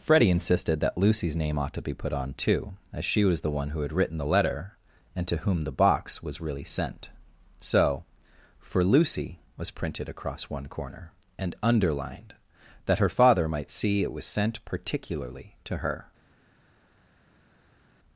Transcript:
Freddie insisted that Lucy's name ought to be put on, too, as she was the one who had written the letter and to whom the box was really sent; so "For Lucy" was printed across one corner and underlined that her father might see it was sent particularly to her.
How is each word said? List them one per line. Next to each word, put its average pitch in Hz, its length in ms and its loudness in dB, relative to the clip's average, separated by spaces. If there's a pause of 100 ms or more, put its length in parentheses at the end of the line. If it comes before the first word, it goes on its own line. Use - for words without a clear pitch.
Freddie 143 300 6
insisted 87 480 4
that - 180 0
Lucy's 92 400 2
name 76 220 0
ought 71 140 -2
to - 80 -6
be 71 120 -6
put 76 180 -4
on, 67 220 -4
too, 92 400 0 (180)
as - 140 -6
she - 180 2
was 90 180 4
the 78 100 -2
one 71 180 -2
who 76 120 -4
had 73 120 -4
written 85 240 0
the 73 80 -4
letter 82 480 0 (420)
and 90 120 -2
to 85 100 0
whom 87 240 0
the 73 100 -4
box 90 520 0
was 76 180 -8
really 73 220 -6
sent; - 480 -4 (480)
so 76 440 2 (540)
"For - 260 0
Lucy" 90 600 2 (140)
was - 120 -6
printed 73 400 -6
across - 400 -8
one 69 160 -8
corner 69 480 -10 (240)
and 92 240 -4
underlined 82 720 0 (540)
that 90 100 2
her 98 120 2
father 101 380 4
might 76 220 -4
see 101 320 2
it 71 100 0
was 73 140 -6
sent 110 400 0
particularly 69 1000 -6
to 90 120 -4
her. 76 300 -4 (2000)